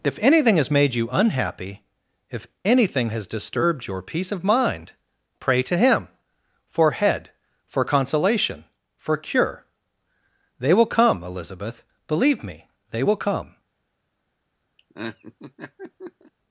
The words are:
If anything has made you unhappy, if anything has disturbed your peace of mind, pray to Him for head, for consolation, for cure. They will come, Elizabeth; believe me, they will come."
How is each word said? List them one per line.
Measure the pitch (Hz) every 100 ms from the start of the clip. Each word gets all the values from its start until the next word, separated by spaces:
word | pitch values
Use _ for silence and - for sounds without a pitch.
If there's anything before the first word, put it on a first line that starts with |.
If | 143 -
anything | 220 320 240 180
has | 131
made | 143 143
you | 117 113
unhappy, | 131 220 131 92 - 95 101 _ _ _ _ _
if | 113 - _
anything | 190 254 226 135 117
has | 110 98
disturbed | 110 - 123 170 151
your | - 92
peace | - 160 185
of | 190
mind, | 180 247 226 85 85 _ _ _ _ _
pray | - 127
to | - 175
Him | 254 180 90 _ _ _ _ _ _
for | - 156
head, | - 208 101 - _ _ _ _
for | 139
consolation, | 123 143 127 151 180 233 - 78 - _ _ _
for | -
cure. | 151 - 262 175 - _ _ _ _ _ _ _ _ _ _
They | 127
will | 202
come, | 226 - 233 98
Elizabeth; | 90 92 85 90 104 - _ _ -
believe | 156 285 269
me, | 95 78 _ _ _
they | 113
will | 143 208
come." | 208 143 - _ _ _ _ _ _ _ _ _ _ _ _ _ _ - 113 107 - _ - _ - _ 381 _ 359 _ _ _ _